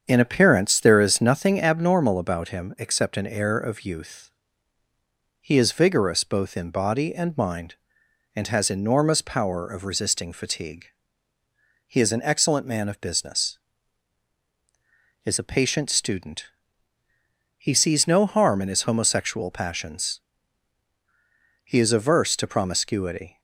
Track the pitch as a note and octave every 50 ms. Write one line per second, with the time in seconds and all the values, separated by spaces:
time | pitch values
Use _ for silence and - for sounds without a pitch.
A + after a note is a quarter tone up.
0 | _ - C3 B2 A#2+ - - - F#3+ F#3+ C3+ G#2 G2+ - - - - A#2 G#2+ G#2
1 | G#2 G2 - - A#2 A#2 C3+ - - G3 G3 F#3 D#3+ D#3+ D#3+ E3 E3+ F3 F#3 F3+
2 | D3 A2+ F#2+ F2+ E2+ F#2+ F2+ E2+ E2+ - - F#2 F2 G2+ A2+ - G#2+ - - -
3 | A#2 - - G#2+ G2 - - G#2 G#2 G#2 G#2+ A#2 - A#2 G#2 - - G2+ E2+ D#2+
4 | D#2 - - - - _ _ _ _ _ _ _ _ _ _ _ _ _ _ _
5 | _ _ _ _ _ _ _ _ _ - D#3+ C3+ A#2 G#2 - - D#3+ F#3+ F3+ C#3
6 | G2+ F2+ E2 - - _ A2+ G2+ G2 - - F#2+ F2 F2 E2+ F#2+ F#2+ G2+ A2 C3+
7 | D3+ E3 - E3+ F3 F3 D#3 C#3+ A2 F2+ E2+ F2 E2+ E2 - _ _ _ _ _
8 | _ _ _ _ _ _ _ G#2+ G2+ - B2 G#2+ G2 - G2 F#2+ G2+ A2 B2 C#3+
9 | D3+ D#3 D#3 - - - - C3+ A2 F#2+ F2+ F2 F2 F#2+ G2+ F2+ F#2+ G2 F2+ -
10 | G#2 G2 - - F#2+ F2 E2+ - - F2 - - F2+ D#2 D2+ F2 - _ _ _
11 | _ _ _ _ _ _ _ _ _ _ _ _ _ _ _ _ _ _ - C3+
12 | A#2 G2+ A2 A#2 - D3+ D3+ - - E3+ D3+ C#3 - C3+ A#2 A2 G#2 G#2 G2+ _
13 | - F2+ E2 - - - - - - - - _ _ _ _ _ _ _ _ _
14 | _ _ _ _ _ _ _ _ _ _ _ _ _ _ _ _ _ _ _ _
15 | _ _ _ _ _ A2 - - - - - C#3 C3 B2 - D#3 C#3+ - - -
16 | - - G#2 F2+ - D2+ D2+ - - - _ _ _ _ _ _ _ _ _ _
17 | _ _ _ _ _ _ _ _ _ _ _ _ _ - C3+ - - F3 D#3 C#3+
18 | - - E3 G3 G#3+ F#3+ - G#3+ G#3 D#3 G#2 G2 F#2+ F#2+ F#2+ - - - A2+ A2+
19 | G#2+ - - G#2 - - - A2 A2 F#2 - - F#2+ F2 E2+ - - E2 D2+ -
20 | - - - - _ _ _ _ _ _ _ _ _ _ _ _ _ _ _ _
21 | _ _ _ _ _ _ _ _ _ _ _ _ _ _ - B2 A#2 G#2+ A#2+ A2
22 | G#2+ C#3 E3 D3+ G#2+ - - - - - - A#2 F#2+ F2+ F2 - - - - G2+
23 | F#2 F2 E2+ - E2 E2 _ _